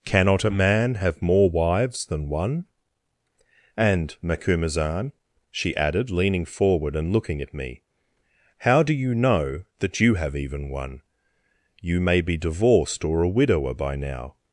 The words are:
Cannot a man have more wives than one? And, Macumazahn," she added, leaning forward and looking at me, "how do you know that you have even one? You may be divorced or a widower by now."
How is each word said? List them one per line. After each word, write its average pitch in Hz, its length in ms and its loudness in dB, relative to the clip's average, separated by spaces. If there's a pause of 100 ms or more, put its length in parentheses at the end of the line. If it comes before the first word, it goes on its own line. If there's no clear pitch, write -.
Cannot 98 400 2
a 107 80 0
man 104 440 2
have 92 260 -2
more 95 280 4
wives 85 560 -2
than 76 240 -6
one? 104 360 -4 (1080)
And, 98 460 0
Macumazahn," 82 920 -2 (400)
she - 240 -4
added, 82 340 0
leaning 92 360 0
forward 80 500 0
and 78 160 -2
looking 92 300 -2
at 67 120 -10
me, 65 300 -10 (760)
"how 127 220 4
do 156 120 0
you 131 220 -2
know 92 480 0 (160)
that - 200 -4
you 113 160 4
have 78 200 -4
even 71 340 -6
one? 67 320 -8 (800)
You 87 200 0
may 90 200 4
be 82 160 -2
divorced 87 680 2
or 80 180 0
a 90 60 2
widower 92 440 2
by 69 220 -4
now." 67 400 -8 (180)